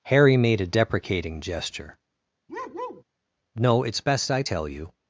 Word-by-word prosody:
Harry 135 Hz, -1 st, +7 dB
made 115 Hz, -4 st, +3 dB
a 95 Hz, -, -3 dB
deprecating 85 Hz, -5 st, -1 dB
gesture. -, -, -8 dB, 1.6 s
"No, 120 Hz, +1 st, +2 dB
it's 115 Hz, -3 st, -3 dB
best 140 Hz, -2 st, 0 dB
I 135 Hz, 0 st, 0 dB
tell 80 Hz, -, -4 dB
you. 75 Hz, +4 st, -13 dB
115 Hz, 130 wpm, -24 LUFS, 85-130 Hz, 1.6 s, Harry